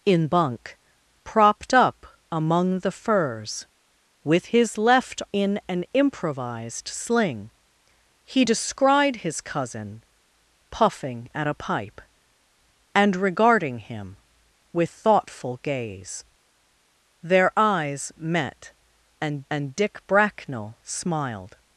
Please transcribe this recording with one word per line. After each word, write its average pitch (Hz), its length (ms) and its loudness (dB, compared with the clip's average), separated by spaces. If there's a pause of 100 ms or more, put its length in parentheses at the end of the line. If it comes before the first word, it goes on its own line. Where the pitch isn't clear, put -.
In 165 260 4
bunk, 147 520 -2 (460)
propped - 500 2
up 220 320 4 (240)
among 175 500 0
the 180 120 -2
furs, 131 760 -2 (540)
with 160 240 2
his 233 320 2
left 240 440 2 (120)
in 202 360 0
an 180 240 -4
improvised 127 960 -4
sling, 147 640 -4 (760)
he - 180 0
descried 269 760 2
his 170 240 -8
cousin, 113 640 -8 (680)
puffing 123 640 -2
at 147 140 -2
a 147 60 -2
pipe, 135 460 -8 (920)
and 202 220 4
regarding 185 600 2
him 101 400 -12 (540)
with 170 180 0
thoughtful - 760 0
gaze. 113 600 -8 (960)
Their 185 360 4
eyes 170 600 0
met, 160 580 -4 (460)
and 147 300 -6
and 147 240 -6
Dick - 340 -4
Bracknell 135 760 -2
smiled. 127 760 -6 (180)